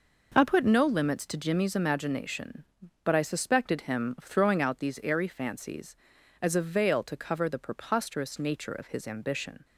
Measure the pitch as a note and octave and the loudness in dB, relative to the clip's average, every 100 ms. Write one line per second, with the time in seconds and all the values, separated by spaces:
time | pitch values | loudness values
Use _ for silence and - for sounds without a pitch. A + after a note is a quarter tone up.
0 | _ _ _ C4 C#4 F#4 A#3 A3+ D4+ F#3 | _ _ _ 4 6 6 6 4 4 2
1 | D3 C#3 - D#3 D#3 E3+ G3 G3 E3 C#3+ | 0 -2 -6 -6 -2 0 0 0 0 0
2 | D3 C3 - - - - - _ F3+ _ | -2 -4 -6 -10 -10 -14 -18 _ -20 _
3 | - D#3+ D3+ E3+ - B3+ - D#3 - B2 | 2 2 2 -4 2 2 4 -4 0 -2
4 | A#2 B2 - - G3+ F#3 C3 C3+ C#3 C3 | -2 -6 -2 2 4 4 0 0 -4 -4
5 | - D#3 F3+ - B2 - - D2+ - - | -2 0 -2 -4 -6 -6 -10 -12 -14 -20
6 | _ _ _ _ F3 F3 E3 F#3 G#3+ C3+ | _ _ _ _ 0 0 0 0 2 2
7 | - D3 - E3 E3 C3+ - - - A3+ | -2 -10 -4 -2 -2 -2 -8 -10 -2 -2
8 | - D3+ C#3 - D3 D3+ - - - - | -2 -6 -6 -4 -4 -4 -6 -10 -8 -8
9 | - A2 C3+ C#3 - - - | -8 -8 -6 -6 -6 -14 -20